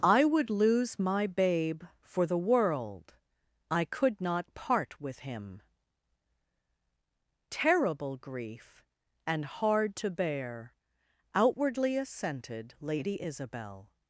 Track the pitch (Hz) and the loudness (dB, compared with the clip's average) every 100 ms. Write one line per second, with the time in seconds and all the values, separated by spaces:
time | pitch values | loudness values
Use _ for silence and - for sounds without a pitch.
0 | 170 226 302 311 240 208 220 233 247 - | 6 6 6 2 0 2 4 4 0 -2
1 | 185 196 208 180 185 170 160 160 175 _ | 0 0 0 2 2 2 0 -4 -10 _
2 | _ - 170 175 180 247 202 143 110 95 | _ -2 2 2 4 4 4 0 -6 -12
3 | - _ _ _ _ _ _ 170 165 - | -18 _ _ _ _ _ _ -2 0 2
4 | 262 208 180 175 - - - 240 131 - | 0 2 -2 -2 -4 -14 0 0 0 -8
5 | 143 131 139 117 101 90 _ _ _ _ | -10 -8 -8 -8 -10 -14 _ _ _ _
6 | _ _ _ _ _ _ _ _ _ _ | _ _ _ _ _ _ _ _ _ _
7 | _ _ _ _ _ - 302 359 220 147 | _ _ _ _ _ -2 2 4 2 0
8 | 143 131 - 131 113 117 - - _ _ | -4 -6 -8 -6 -6 -10 -18 -20 _ _
9 | _ _ - 156 147 - 214 214 214 - | _ _ -4 -2 -4 -2 2 2 0 -2
10 | 208 175 170 143 127 117 113 _ _ _ | -6 -2 -2 -2 -6 -10 -14 _ _ _
11 | _ _ _ - 240 - 285 254 262 262 | _ _ _ 4 4 4 -2 0 0 0
12 | 269 - 180 139 - 113 117 - 147 156 | -4 -6 -6 -6 -8 -10 -10 -10 -4 -2
13 | 180 202 175 143 131 120 107 98 95 _ | -2 -4 -6 -8 -8 -8 -10 -12 -18 _